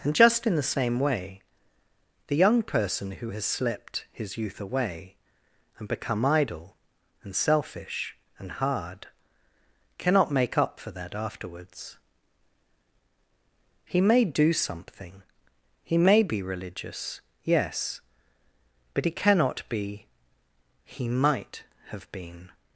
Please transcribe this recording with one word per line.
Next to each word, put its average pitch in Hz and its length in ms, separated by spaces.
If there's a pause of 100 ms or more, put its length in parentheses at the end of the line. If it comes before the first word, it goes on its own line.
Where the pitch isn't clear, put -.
And 151 120
just 233 320
in 196 80
the 147 80
same 123 360
way, 98 420 (840)
the 147 80
young 208 280
person 98 480
who 110 200
has 104 140
slept - 680
his - 260
youth 107 220
away, 98 560 (600)
and 107 100
become 113 380
idle, 127 500 (480)
and 98 120
selfish, - 800 (240)
and 90 140
hard, 95 540 (920)
cannot 185 340
make 131 260
up - 220
for - 120
that 87 220
afterwards. 92 840 (1900)
He 180 160
may 226 240
do 160 280
something, 90 680 (600)
he 165 140
may 196 260
be 113 180
religious 92 800 (220)
yes; 131 580 (920)
but 135 100
he 165 60
cannot 185 580
be 104 380 (760)
he - 240
might 127 540 (280)
have - 220
been. 87 380 (260)